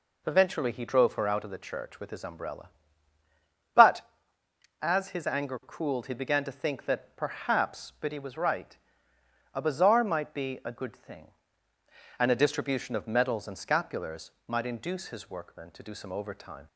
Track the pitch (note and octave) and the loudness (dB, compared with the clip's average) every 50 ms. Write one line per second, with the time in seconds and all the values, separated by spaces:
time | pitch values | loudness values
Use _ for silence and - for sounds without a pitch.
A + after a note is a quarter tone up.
0 | _ _ _ _ _ D#3 D3 F#3 F#3+ F#3 - E3 C#3 B2 A2 B2 A#2+ - - C3 | _ _ _ _ _ 2 4 4 4 4 0 -2 -2 -2 -2 -4 -6 2 6 6
1 | B2 A2 - - G#2+ G2+ G#2 G#2 - G2+ F#2+ F2 - - - C#2 A1+ - - - | 6 6 4 0 0 0 0 -2 -2 -6 -10 -10 -10 -8 -8 -8 -8 -10 -10 -14
2 | G#2 F#2+ A2 F#2 - F2+ E2 E2 E2+ D#2 D2 - E2 - _ _ _ _ _ _ | -10 -10 -10 -10 -10 -12 -10 -8 -8 -8 -8 -10 -14 -20 _ _ _ _ _ _
3 | _ _ _ _ _ _ _ _ _ _ _ _ _ _ _ A#3 A#3 - - - | _ _ _ _ _ _ _ _ _ _ _ _ _ _ _ 10 10 10 10 2
4 | - _ _ _ _ _ _ _ _ _ _ _ _ _ _ _ D#3 E3 F3+ G3 | -12 _ _ _ _ _ _ _ _ _ _ _ _ _ _ _ -2 0 0 0
5 | F#3 - - F3 D3+ D#3 C3+ C#3 C#3+ C3 C3 A#2 - - - - E3 D3 C3+ B2+ | -2 -4 -8 -6 -4 -2 -2 -2 -4 -4 -8 -10 -10 -16 -8 -4 -2 -2 -2 -2
6 | A#2 - B2+ A#2 C3+ - D3 C#3+ C#3 C#3+ C3 - - D3+ C#3 C3+ - - C3 - | -2 -6 -6 -6 -2 0 0 0 0 -4 -8 -4 -4 -4 -4 -2 -2 -2 -2 -2
7 | - _ _ - - C#3+ - - - - A#3 E3+ A2 - - - - - _ _ | -4 _ _ -8 -6 -6 -6 -8 -2 0 2 2 2 0 -4 -16 -16 -18 _ _
8 | - D3 D3+ C#3+ C3+ C3+ A#2+ D#3 E3+ E3+ B2 F#2 F2 - - _ _ _ _ _ | -6 -6 -6 -6 -8 -10 -6 -2 -2 0 -2 -2 -6 -14 -20 _ _ _ _ _
9 | _ _ _ _ _ _ _ _ _ _ _ C3+ C3 D#3 C3+ C3+ F3+ G3+ A3+ A#3+ | _ _ _ _ _ _ _ _ _ _ _ -2 -2 -2 2 4 6 6 6 6
10 | A#3 G#3 E3+ D3+ D3+ - _ D3 C3+ C3+ C3 - _ B2 A#2+ - C3+ A#2 - - | 4 2 0 -2 -2 -4 _ -4 -4 -4 -6 -6 _ -8 -6 -6 -8 -8 -8 -14
11 | _ - G#2 D#2+ D#2+ - _ _ _ _ _ _ _ _ _ _ _ _ _ - | _ -18 -16 -16 -18 -20 _ _ _ _ _ _ _ _ _ _ _ _ _ -20
12 | - - - - B2 B2+ B2 A2 C#3+ C#3+ - - B2 C3 C3+ B2 - - B2 G#2+ | -20 -20 0 2 4 4 6 4 4 2 2 -4 -2 -2 -4 -4 -4 -4 -4 -4
13 | - A2 A2 A#2+ C3 C3+ A#2 G#2+ - G#2+ G2 - - - D3 E3 E3+ - - G#2 | -4 0 2 2 2 2 0 -4 -4 -8 -12 -12 -2 0 0 0 0 -4 -8 -6
14 | F2 D#2+ D#2+ E2 - - _ _ _ - A#2 A#2 A#2 B2 A#2+ A2+ - E3+ F#3 F3+ | -6 -6 -8 -10 -12 -18 _ _ _ -4 -2 -2 -2 -2 -6 -6 -6 -6 -6 -6
15 | - - - G#2 - - F#2 F2+ E2+ - - - E2 E2+ - - - G#2+ G#2 - | -8 -10 -12 -12 -10 -10 -10 -10 -10 -12 -16 -16 -16 -16 -16 -14 -12 -12 -12 -12
16 | - F#2+ F2+ G2+ G2+ G#2 F#2+ _ - - D#2+ C#2 D2 D2+ _ | -10 -6 -6 -6 -6 -8 -10 _ -12 -14 -14 -14 -16 -20 _